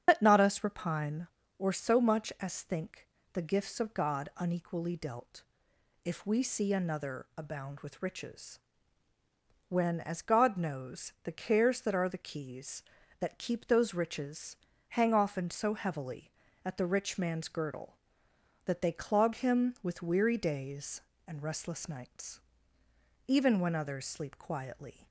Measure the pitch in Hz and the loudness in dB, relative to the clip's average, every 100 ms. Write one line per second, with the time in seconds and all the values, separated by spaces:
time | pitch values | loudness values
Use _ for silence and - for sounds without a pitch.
0 | - - 214 208 202 - 202 - 170 156 | 6 8 8 10 8 4 -4 -4 -2 0
1 | 147 156 175 _ _ _ 190 185 - 240 | -2 -4 -8 _ _ _ -2 0 4 6
2 | 233 220 - - 190 - - 165 175 - | 6 4 0 -6 -6 -8 -4 -4 -4 -14
3 | _ _ _ - 160 196 - - 226 - | _ _ _ -6 0 0 0 -6 -4 0
4 | 151 139 143 - 175 170 - 175 170 170 | 0 0 -6 -4 -2 -2 -4 -4 -4 -4
5 | 143 120 - - _ _ _ _ _ _ | -6 -8 -14 -20 _ _ _ _ _ _
6 | - - 196 220 262 - 202 196 170 151 | -8 -6 0 0 0 -2 0 2 0 -2
7 | 143 131 - - 151 147 135 143 147 - | -4 -6 -10 -14 -8 -8 -8 -10 -12 -6
8 | 185 - 135 - - - _ _ _ _ | -6 -6 -12 -14 -18 -20 _ _ _ _
9 | _ _ _ _ _ _ _ 180 175 170 | _ _ _ _ _ _ _ 0 0 -2
10 | - 170 - 226 254 185 165 135 127 - | -6 -8 2 4 6 2 -4 -4 -10 -12
11 | - _ - 160 - 214 240 247 226 190 | -14 _ -10 -10 2 4 4 2 -2 0
12 | 185 180 - 151 131 127 139 - _ - | -2 -4 -10 -10 -10 -12 -12 -14 _ -20
13 | _ _ 180 _ - 233 - 233 233 175 | _ _ -6 _ -4 -4 4 4 4 0
14 | 165 - 143 156 - - _ _ _ - | -2 -4 -8 -10 -16 -18 _ _ _ 2
15 | 226 220 202 - 175 - 214 214 202 160 | 4 6 4 0 -6 -2 -2 0 -4 -4
16 | 127 120 - _ _ _ 190 - 180 196 | -6 -8 -14 _ _ _ -10 -2 0 0
17 | 196 - 175 160 - - 156 - - _ | 0 -2 -2 -2 -4 -4 -4 -4 -14 _
18 | _ _ _ _ _ _ - 175 175 - | _ _ _ _ _ _ -4 0 -2 -4
19 | - 208 226 226 254 247 247 247 175 - | 0 4 4 2 0 2 0 -2 -6 -4
20 | 170 180 226 233 170 143 135 139 - - | 0 2 2 2 -2 -2 -6 -10 -10 -14
21 | _ _ - 147 151 151 - 165 - 139 | _ _ -12 -8 -6 -6 -8 -8 -8 -10
22 | 123 - - - _ _ _ _ _ _ | -12 -16 -16 -16 _ _ _ _ _ _
23 | _ _ - 269 262 208 175 165 143 139 | _ _ 0 4 6 4 2 0 -4 -6
24 | - - 143 - - 151 131 - 135 - | -8 -8 -10 -10 -8 -6 -6 -12 -16 -16
25 | - | -20